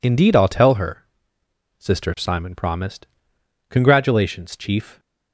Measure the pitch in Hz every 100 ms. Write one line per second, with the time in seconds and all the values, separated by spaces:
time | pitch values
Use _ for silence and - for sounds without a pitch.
0 | 123 123 196 160 95 - 127 110 90 -
1 | _ _ _ _ _ _ _ _ - 92
2 | - - - 87 90 90 87 85 95 -
3 | _ _ _ _ _ _ _ 127 127 139
4 | 135 110 95 - 85 - - 101 - _
5 | _ _ _